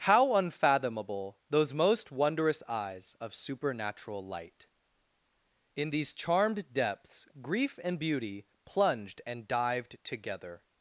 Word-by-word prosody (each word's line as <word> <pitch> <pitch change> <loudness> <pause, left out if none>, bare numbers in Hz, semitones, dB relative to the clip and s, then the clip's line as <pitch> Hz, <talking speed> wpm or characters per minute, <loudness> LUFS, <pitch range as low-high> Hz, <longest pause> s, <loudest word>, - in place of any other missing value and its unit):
How 250 +7 +8
unfathomable 115 - +1
those 150 -2 +3
most 195 +7 +4
wondrous 155 +3 +2
eyes 95 -5 -6
of 115 -3 -9
supernatural 110 -7 -4
light! 85 -3 -12 1.1
In 145 +2 -1
these 150 -1 0
charmed 200 - +1
depths, - - -2
Grief 235 - -1
and 180 -2 -2
Beauty 115 -11 -3 0.2
plunged 115 - +1
and 120 -2 -8
dived 120 +1 -1
together. 85 -1 -8
135 Hz, 110 wpm, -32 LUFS, 105-160 Hz, 1.1 s, How